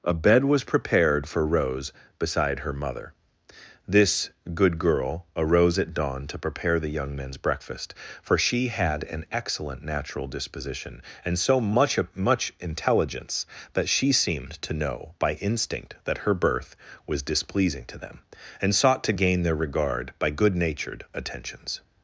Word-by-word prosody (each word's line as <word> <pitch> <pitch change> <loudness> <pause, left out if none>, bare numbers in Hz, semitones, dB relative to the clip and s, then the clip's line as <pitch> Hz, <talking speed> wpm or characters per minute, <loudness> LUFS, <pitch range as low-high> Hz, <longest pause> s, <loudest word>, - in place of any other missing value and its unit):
A 90 - +1
bed 105 +11 +6
was 140 -1 +4
prepared 75 +1 +3
for 80 - 0
Rose 70 -3 -1 0.2
beside 70 -2 0
her 75 +1 -4
mother. 70 -3 -7 0.7
This 100 -1 +5 0.2
good 85 -2 +4
girl 80 +4 0
arose 85 +2 +4
at - - -1
dawn 70 -2 -3
to - - -8
prepare 85 -1 0
the 75 -1 -4
young 70 -2 -4
men's 65 -1 -8
breakfast; - - -4 0.3
for - - +2
she 125 +1 +2
had 80 -10 -1
an 80 0 -8
excellent 70 -3 -4
natural 75 -3 -5
disposition, 65 - -8 0.2
and 90 0 -1
so 130 +9 +4
much 105 -2 +3 0.2
much - - +2
intelligence 85 -2 -1 0.3
that - - 0
she 140 - +4
seemed 80 - +1
to - - -3
know 75 0 -5
by - - +2
instinct 110 +3 -3
that - - -3
her - - +4
birth - - -1 0.3
was 70 - -2
displeasing 80 -1 0
to - - -13
them, - - -14 0.4
and 100 +1 +2
sought 130 +6 +5
to 110 - +2
gain 90 -2 +2
their 85 -2 +1
regard 70 -4 -2
by 75 - +1
good 95 +6 +2
natured 85 -3 -2
attentions. - - -7
80 Hz, 155 wpm, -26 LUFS, 70-95 Hz, 0.7 s, bed